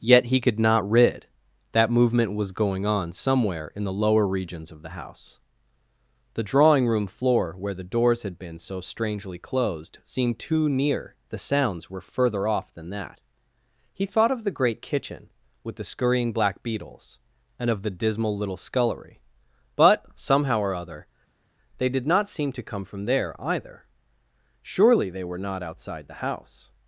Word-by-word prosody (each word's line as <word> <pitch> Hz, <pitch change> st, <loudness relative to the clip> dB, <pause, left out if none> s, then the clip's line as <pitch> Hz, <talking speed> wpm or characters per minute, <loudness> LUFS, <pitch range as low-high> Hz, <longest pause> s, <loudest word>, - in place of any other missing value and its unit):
Yet 125 Hz, +2 st, +8 dB
he 130 Hz, +2 st, +2 dB
could 115 Hz, -2 st, +1 dB
not 110 Hz, -2 st, +4 dB
rid 120 Hz, +2 st, +4 dB, 0.5 s
that 115 Hz, +1 st, +4 dB
movement 120 Hz, -3 st, +3 dB
was 105 Hz, -2 st, -2 dB
going 100 Hz, -1 st, -1 dB
on 100 Hz, -5 st, 0 dB
somewhere 100 Hz, -, 0 dB
in 105 Hz, 0 st, -4 dB
the 95 Hz, -, -3 dB
lower 105 Hz, +1 st, +3 dB
regions 90 Hz, -4 st, -5 dB
of 75 Hz, -, -19 dB
the 80 Hz, -, -12 dB
house. 80 Hz, -1 st, -12 dB, 0.9 s
The 115 Hz, -, -3 dB
drawing 140 Hz, +4 st, +6 dB
room 110 Hz, -3 st, +1 dB
floor, 115 Hz, -5 st, 0 dB
where 100 Hz, +1 st, -5 dB
the 95 Hz, -, -9 dB
doors 120 Hz, +5 st, +2 dB
had 95 Hz, -4 st, -7 dB
been 85 Hz, -3 st, -12 dB
so 95 Hz, +3 st, -7 dB
strangely 105 Hz, -2 st, -5 dB
closed, 95 Hz, -7 st, -3 dB
seemed 120 Hz, -3 st, -1 dB
too 160 Hz, -1 st, +1 dB
near; 140 Hz, 0 st, -1 dB
the -, -, -7 dB
sounds 125 Hz, -, 0 dB
were 95 Hz, 0 st, -9 dB
further 105 Hz, 0 st, 0 dB
off 110 Hz, -, -2 dB
than 85 Hz, 0 st, -13 dB
that. 100 Hz, -2 st, -8 dB, 0.7 s
He 195 Hz, -, -3 dB
thought 220 Hz, +5 st, +3 dB
of 250 Hz, -3 st, -4 dB
the 200 Hz, -3 st, -3 dB
great 120 Hz, -4 st, 0 dB
kitchen, -, -, -5 dB, 0.3 s
with -, -, -8 dB
the -, -, -7 dB
scurrying 125 Hz, -1 st, 0 dB
black 105 Hz, -3 st, 0 dB
beetles, 110 Hz, -, -8 dB, 0.4 s
and 120 Hz, -1 st, -1 dB
of 105 Hz, -4 st, -2 dB
the 105 Hz, -, -2 dB
dismal 110 Hz, +3 st, -1 dB
little 100 Hz, -2 st, -4 dB
scullery; 120 Hz, +5 st, -2 dB, 0.6 s
but, -, -, +7 dB
somehow 135 Hz, -5 st, +2 dB
or 100 Hz, -2 st, -1 dB
other, 90 Hz, -4 st, -9 dB, 0.7 s
they 130 Hz, 0 st, +1 dB
did 135 Hz, +2 st, -2 dB
not 195 Hz, +5 st, +3 dB
seem 145 Hz, -7 st, -2 dB
to 125 Hz, -, -7 dB
come 100 Hz, -2 st, -7 dB
from 100 Hz, +1 st, -9 dB
there 130 Hz, +3 st, 0 dB
either. -, -, -5 dB, 0.8 s
Surely 215 Hz, -, +4 dB
they 95 Hz, +1 st, -7 dB
were 90 Hz, 0 st, -6 dB
not 95 Hz, -1 st, -5 dB
outside 80 Hz, -2 st, -9 dB
the -, -, -13 dB
house! -, -, -6 dB
110 Hz, 170 wpm, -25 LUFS, 95-125 Hz, 0.9 s, Yet